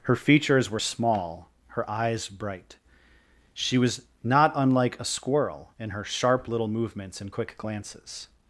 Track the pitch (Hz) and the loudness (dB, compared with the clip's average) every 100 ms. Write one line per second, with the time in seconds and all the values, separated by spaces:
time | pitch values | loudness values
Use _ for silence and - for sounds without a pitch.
0 | - 120 - 147 - 135 107 107 - - | 2 2 6 4 6 2 2 -4 -6 -2
1 | 117 107 87 82 85 _ _ - - 107 | 0 0 -2 -10 -16 _ _ -6 -4 -2
2 | 117 113 - 98 104 92 _ - _ _ | -2 -2 -6 -8 -8 -8 _ -20 _ _
3 | _ _ _ _ _ - - 127 123 - | _ _ _ _ _ -8 0 4 2 0
4 | _ _ 117 139 156 156 135 127 123 - | _ _ 2 6 6 4 2 4 2 -2
5 | 120 - - 147 110 73 76 - 110 98 | -8 -6 -2 0 0 -6 -16 -12 -8 -8
6 | 101 - 123 127 - 117 110 110 113 101 | -8 0 2 2 0 -2 -2 -2 -4 -6
7 | 95 - 101 - 113 - 107 104 104 - | -12 -10 -10 -6 -8 -8 -8 -8 -10 -16
8 | - - - _ | -16 -16 -16 _